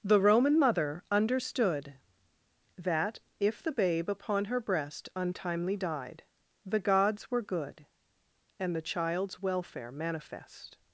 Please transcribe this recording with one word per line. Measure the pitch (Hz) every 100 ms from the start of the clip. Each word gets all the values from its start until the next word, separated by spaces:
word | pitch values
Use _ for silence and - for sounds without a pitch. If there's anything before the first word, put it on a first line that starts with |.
The | 190 208
Roman | 196 226 277 302
mother | 269 175 147 160 _
understood | 208 220 262 - - 208 147 139 135 _ _ _ _ _ _ _ -
That, | 175 160 190 - _ _
if | 202 -
the | 330
babe | - 185 165 170
upon | 196 - 202 202
her | 247
breast | 220 175 147 - -
Untimely | 185 180 180 180 170 175 196
died, | 180 151 127 - _ _ _ _
the | 190 208
gods | 202 190 202 208 -
were | 240
good, | 208 180 143 - 147 _ _ _ _ _ _ _
And | 185
the | 165
child's | 160 175 165 175 196 -
welfare | 185 185 175 139 120
manifest. | 139 165 160 - 101 - - - - _